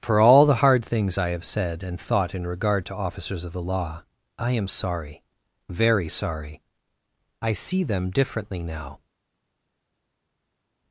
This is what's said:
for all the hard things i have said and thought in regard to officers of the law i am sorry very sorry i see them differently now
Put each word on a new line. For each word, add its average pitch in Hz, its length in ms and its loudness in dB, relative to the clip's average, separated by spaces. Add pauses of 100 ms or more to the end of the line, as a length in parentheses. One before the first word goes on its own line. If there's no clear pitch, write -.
for 107 180 2
all 131 280 8
the 131 140 2
hard 127 220 4
things 104 360 0
i 90 120 0
have 87 140 -4
said 90 400 -4
and 90 160 -6
thought 98 340 0
in 90 120 -4
regard 95 400 0
to 95 100 -10
officers 92 480 -4
of 85 80 -8
the 90 100 -6
law 85 420 -4 (340)
i 120 140 -2
am 110 140 0
sorry 82 580 -4 (440)
very 101 400 2
sorry 78 540 -4 (800)
i 113 100 0
see 185 320 0
them 92 260 0
differently 101 520 -2
now 78 380 -8 (1900)